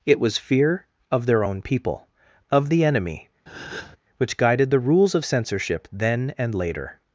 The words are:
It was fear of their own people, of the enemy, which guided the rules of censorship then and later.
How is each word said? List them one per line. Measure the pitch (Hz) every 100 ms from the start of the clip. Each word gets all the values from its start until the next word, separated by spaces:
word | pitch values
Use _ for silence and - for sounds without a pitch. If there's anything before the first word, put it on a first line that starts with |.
It | - 143
was | 117 -
fear | - 131 151 180 _ _ _
of | 127
their | 120 113
own | 101 98
people, | - 131 98 69 _ _ _ _ _
of | 143 143
the | 165
enemy, | 156 135 87 78 _ _ - - - - - - _ _
which | 123 -
guided | 120 123 135
the | 135
rules | 123 170 196
of | 175 143
censorship | 131 110 98 - 82 -
then | 98 110 120 131 -
and | 117
later. | 101 87 78 67 - _